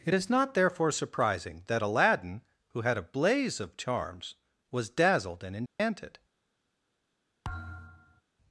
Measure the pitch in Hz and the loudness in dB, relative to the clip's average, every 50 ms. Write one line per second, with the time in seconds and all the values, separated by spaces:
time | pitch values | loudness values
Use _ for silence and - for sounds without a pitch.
0 | - - 190 190 190 - 240 262 269 269 269 185 185 180 180 - 165 156 143 - | 0 2 0 0 2 2 2 2 2 2 2 2 2 2 2 2 0 0 2 -2
1 | 147 - - - 123 110 98 85 - 87 80 82 87 - 117 117 107 104 107 127 | -4 -4 0 2 2 2 2 0 -4 -10 -12 -12 -4 0 0 2 2 2 4 4
2 | 180 214 214 113 92 90 90 113 _ _ _ _ _ _ _ 120 110 123 120 107 | 4 4 4 2 -2 -8 -10 -10 _ _ _ _ _ _ _ -2 0 0 0 0
3 | 90 - - 131 151 190 247 285 269 220 - - 107 82 _ - - 123 123 107 | -4 -6 -2 2 2 4 4 2 0 -2 -4 -6 -8 -10 _ -8 -4 -2 -2 -2
4 | 85 82 87 92 - - - _ _ _ _ _ _ _ - 123 117 104 _ - | -2 -4 -8 -12 -14 -16 -16 _ _ _ _ _ _ _ -4 -4 -4 -4 _ 4
5 | 165 185 190 139 95 95 85 - - 92 95 107 120 - _ - 208 226 202 - | 4 6 4 4 0 -4 -8 -8 -10 -8 -6 -6 -8 -8 _ -2 -2 -2 -2 -6
6 | - - - - _ _ _ _ _ _ _ _ _ _ _ _ _ _ _ _ | -10 -16 -16 -20 _ _ _ _ _ _ _ _ _ _ _ _ _ _ _ _
7 | _ _ _ _ _ _ _ _ _ - - - - - - - - - - - | _ _ _ _ _ _ _ _ _ -10 -10 -10 -10 -14 -16 -16 -18 -20 -20 -20
8 | _ _ _ _ _ _ _ _ _ _ | _ _ _ _ _ _ _ _ _ _